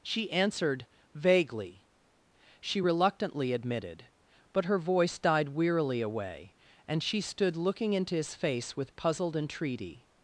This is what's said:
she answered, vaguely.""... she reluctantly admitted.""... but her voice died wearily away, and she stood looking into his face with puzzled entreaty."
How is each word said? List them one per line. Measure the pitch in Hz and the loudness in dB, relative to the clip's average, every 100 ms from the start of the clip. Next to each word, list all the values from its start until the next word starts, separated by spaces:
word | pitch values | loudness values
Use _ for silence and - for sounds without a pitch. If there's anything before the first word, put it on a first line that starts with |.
she | - 226 214 | -4 -4 -2
answered, | 170 202 - 160 131 117 _ _ | 2 2 2 0 -2 -6 _ _
vaguely.""... | 151 170 185 139 113 92 92 _ _ _ _ _ _ - - | 0 4 6 4 -4 -10 -12 _ _ _ _ _ _ -20 -14
she | - 202 | -4 0
reluctantly | 180 170 190 - 202 147 127 | 2 4 4 2 -4 -2 -2
admitted.""... | 123 120 120 95 82 - _ _ _ _ | -2 -2 -4 -6 -14 -20 _ _ _ _
but | 190 | -2
her | 180 196 | 2 0
voice | 165 185 170 - | 2 4 4 2
died | 175 156 143 | 2 2 0
wearily | 143 170 170 143 120 | 0 2 2 0 0
away, | 110 110 98 73 95 _ _ _ - | -2 -2 -6 -8 -16 _ _ _ -4
and | 156 | -4
she | - 214 | 0 -2
stood | - - 190 165 | -4 0 0 2
looking | 180 196 220 | -2 0 0
into | 196 185 170 | 0 0 -2
his | 147 | -4
face | - 165 120 - - | -2 -2 -2 -4 -6
with | 131 - | -8 -2
puzzled | 170 156 175 156 | -2 0 -2 -2
entreaty." | 151 - 151 120 92 73 _ _ | -4 -4 -6 -4 -8 -12 _ _